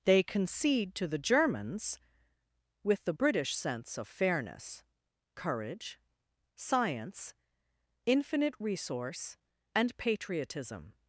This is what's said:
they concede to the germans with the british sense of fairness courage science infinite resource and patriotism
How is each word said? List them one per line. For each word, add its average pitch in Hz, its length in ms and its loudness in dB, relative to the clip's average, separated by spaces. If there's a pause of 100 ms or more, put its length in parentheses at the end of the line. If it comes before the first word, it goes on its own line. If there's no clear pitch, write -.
they 190 200 8
concede 202 720 0
to 185 120 -2
the 151 120 -2
germans 190 800 0 (840)
with 202 220 2
the 175 100 0
british 196 440 2
sense 120 420 -4
of 113 100 -6
fairness - 760 -2 (500)
courage 123 680 -6 (560)
science 147 760 -2 (720)
infinite 285 540 2
resource 143 760 -4 (360)
and 233 240 2
patriotism 135 1000 -4 (140)